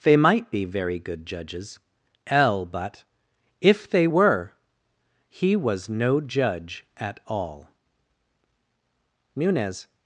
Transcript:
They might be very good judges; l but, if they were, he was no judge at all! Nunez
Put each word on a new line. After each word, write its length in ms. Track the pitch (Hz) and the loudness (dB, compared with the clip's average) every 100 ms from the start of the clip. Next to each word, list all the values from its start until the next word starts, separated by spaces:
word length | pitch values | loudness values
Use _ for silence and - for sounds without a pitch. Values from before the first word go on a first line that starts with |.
They 140 | 156 151 | 6 6
might 320 | 156 220 - | 6 2 -2
be 160 | 104 | -6
very 340 | 92 98 90 90 | -4 -4 -4 -4
good 260 | 90 82 | -6 -10
judges; 540 | 80 90 82 87 101 - _ _ _ _ - | -10 -12 -10 -12 -14 -18 _ _ _ _ -2
l 380 | 143 135 98 | 2 2 2
but, 380 | 90 90 98 - _ _ _ _ _ _ | -4 -8 -8 -12 _ _ _ _ _ _
if 300 | 185 208 - | 2 2 0
they 180 | 190 | 2
were, 480 | 165 160 202 101 87 _ _ _ _ _ _ _ _ | 2 4 4 2 -4 _ _ _ _ _ _ _ _
he 280 | - 185 208 | -4 0 2
was 320 | 127 98 92 | 0 -4 -6
no 320 | 110 120 139 | -2 0 0
judge 640 | 143 139 123 87 85 - _ - | 0 0 0 -2 -10 -16 _ -10
at 240 | 104 - - | -10 -10 -8
all! 440 | 107 85 73 73 _ _ _ _ _ _ _ _ _ _ _ _ _ _ _ _ | -6 -6 -10 -20 _ _ _ _ _ _ _ _ _ _ _ _ _ _ _ _
Nunez 520 | 135 180 165 101 95 - _ | -4 -2 0 -2 -6 -16 _